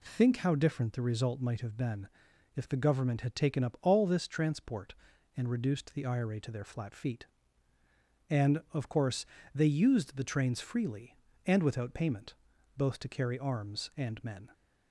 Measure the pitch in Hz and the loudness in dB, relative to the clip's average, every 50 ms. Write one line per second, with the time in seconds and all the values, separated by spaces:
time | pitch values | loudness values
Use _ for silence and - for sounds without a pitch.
0 | _ - - - 226 254 247 - - 185 160 143 156 156 - - 120 110 - 127 | _ -16 4 6 6 6 6 4 2 2 4 4 4 2 2 2 -2 -2 -2 -2
1 | 120 123 117 113 131 123 120 131 127 123 117 107 - 113 107 110 127 117 107 98 | 0 0 0 2 0 0 0 -2 -2 -2 -2 -2 -4 -8 -4 -4 -4 -4 -4 -6
2 | 95 - _ _ _ _ _ _ _ _ _ 135 - - 143 131 123 147 139 131 | -10 -14 _ _ _ _ _ _ _ _ _ -8 -4 -4 -4 2 2 2 4 4
3 | 131 123 120 117 - 120 - - 151 143 - 139 127 120 - - - 180 190 214 | 2 0 0 -2 -4 -6 -2 0 0 2 2 2 0 0 -2 -2 2 4 4 4
4 | 208 175 180 170 - - - - 160 156 147 - _ - 123 101 95 - - - | 4 2 0 -2 -2 -6 -4 -2 -2 -2 -2 -4 _ -8 -8 -8 -8 -12 -20 -20
5 | - - _ _ _ _ _ 135 123 120 123 120 117 135 143 139 - - - 147 | -20 -20 _ _ _ _ _ -6 -4 -4 -2 -2 -2 -2 -2 -2 -6 -10 -10 -6
6 | 139 127 123 123 117 110 107 107 - - 110 104 101 - - - 104 101 - - | -4 -2 -2 -2 -2 -4 -6 -8 -6 -4 -4 -6 -6 -8 -10 -10 -10 -10 -12 -6
7 | - 143 117 - - _ _ _ _ _ _ _ _ _ _ _ _ _ _ _ | -4 -4 -4 -4 -12 _ _ _ _ _ _ _ _ _ _ _ _ _ _ _
8 | _ _ _ _ _ _ 156 143 139 139 143 160 - _ - 156 - - - 156 | _ _ _ _ _ _ 2 4 6 4 4 2 -2 _ -6 -6 -6 0 2 2
9 | 139 131 123 - - - - - - - - 135 156 151 147 147 202 262 269 220 | 2 2 0 -4 -8 -12 -18 -20 -20 -12 0 2 2 4 4 4 4 4 4 4
10 | 139 - - 131 131 - - 147 131 127 120 - - - - 240 226 156 107 101 | 2 -2 -6 -8 -6 -2 0 0 0 0 0 -2 -6 -4 -4 -2 -2 -2 -6 -8
11 | 117 - _ _ _ _ _ _ _ - 185 202 165 143 - 135 120 127 - - | -14 -20 _ _ _ _ _ _ _ 2 2 4 4 2 0 0 -6 -6 -4 -2
12 | 165 165 120 101 110 - - _ _ _ _ _ _ _ _ 135 143 135 131 - | 0 0 0 -2 -6 -16 -20 _ _ _ _ _ _ _ _ 0 0 0 0 -4
13 | - 127 - - 131 120 123 120 135 139 127 110 101 101 104 120 143 - _ - | -10 -10 -4 -4 -2 -2 -2 -4 -4 -4 -4 -4 -6 -6 -6 -6 -8 -8 _ -6
14 | 139 113 110 - - 117 104 - 107 - - _ _ _ _ _ _ _ | -6 -6 -6 -8 -8 -10 -10 -12 -16 -20 -20 _ _ _ _ _ _ _